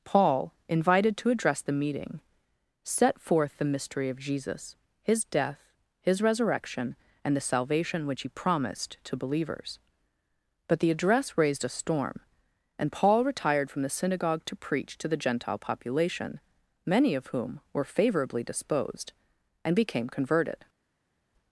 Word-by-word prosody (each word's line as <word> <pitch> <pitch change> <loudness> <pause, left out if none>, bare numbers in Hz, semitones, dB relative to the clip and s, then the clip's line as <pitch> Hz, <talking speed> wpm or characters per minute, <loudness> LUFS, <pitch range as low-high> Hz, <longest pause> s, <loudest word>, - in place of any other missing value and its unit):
Paul, 165 -6 +4
invited 180 +6 +4
to 235 - +1
address 180 - +2
the - - -4
meeting, 145 +2 -3 0.6
set 250 +1 +3
forth 155 -5 +1
the 150 - -1
mystery 140 -1 -2
of 130 0 -7
Jesus, 140 -1 -5 0.3
his 220 +1 +3
death, - - -2 0.3
his 185 +1 +2
resurrection, 220 - +1 0.3
and 145 -1 +2
the 140 - 0
salvation 150 +6 0
which 135 -2 -4
he - - -6
promised 155 -1 -2
to 135 - -6
believers. 145 +5 -4 0.9
But 165 -2 +3
the 170 -1 +4
address 215 - +2
raised 145 -5 +3
a 125 - -2
storm, 150 -6 -2 0.6
and 150 -1 -1
Paul 210 +5 +5
retired 150 - +1
from 140 - -5
the 135 - -1
synagogue 170 -1 0
to - - -6
preach 145 -4 -4
to 160 - -3
the 160 -1 0
Gentile 120 -6 -2
population, 155 - -2 0.5
many 280 -2 +5
of 130 - -4
whom - - -5
were 140 - 0
favorably 135 - +1
disposed, - - -3 0.5
and 165 +2 +2
became 125 - +1
converted. 155 +5 0
155 Hz, 140 wpm, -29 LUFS, 135-185 Hz, 0.9 s, Paul